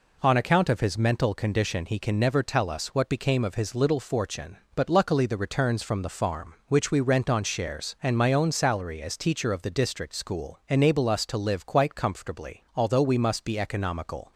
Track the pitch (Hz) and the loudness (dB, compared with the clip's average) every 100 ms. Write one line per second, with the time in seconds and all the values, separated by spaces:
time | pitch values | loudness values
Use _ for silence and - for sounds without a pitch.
0 | _ _ 135 127 - 175 185 117 107 104 | _ _ 4 4 4 4 4 2 0 2
1 | 113 117 117 98 107 101 104 92 82 107 | 0 2 0 0 0 0 0 -2 -4 -4
2 | - 104 123 135 - 135 92 76 - 135 | -2 2 2 2 0 0 0 -4 -4 -2
3 | 127 135 139 131 107 117 107 120 143 147 | -2 -2 0 0 0 -2 -4 0 0 0
4 | - 123 98 - 85 92 _ - 135 180 | -2 -4 -4 -8 -12 -16 _ -4 2 2
5 | 190 143 123 104 98 - 127 113 - 101 | 4 2 2 0 -2 0 0 0 -2 -4
6 | 90 - 98 78 82 - _ 143 - 147 | -4 -2 -4 -4 -10 -20 _ 0 2 0
7 | 127 131 123 117 104 - 85 76 - - | 4 2 2 0 0 -4 -6 -6 -10 -4
8 | 135 120 120 135 160 - 139 104 87 80 | 0 2 2 2 2 2 0 0 -4 -8
9 | 76 - 170 156 123 95 101 87 120 - | -8 -4 -2 0 -2 -2 -2 0 -2 -2
10 | 80 - - 90 71 - _ 139 147 147 | -10 -10 -6 -6 -6 -14 _ 4 4 4
11 | 120 107 - 110 104 95 - 143 147 - | 0 0 -2 -4 -2 -4 0 0 0 -2
12 | 113 92 - 87 71 - _ - 113 127 | -4 -4 -10 -10 -12 -14 _ -2 2 2
13 | 139 127 117 - - 107 98 101 98 82 | 4 2 2 -2 -4 -4 -4 -2 -4 -4
14 | 80 76 - | -8 -10 -12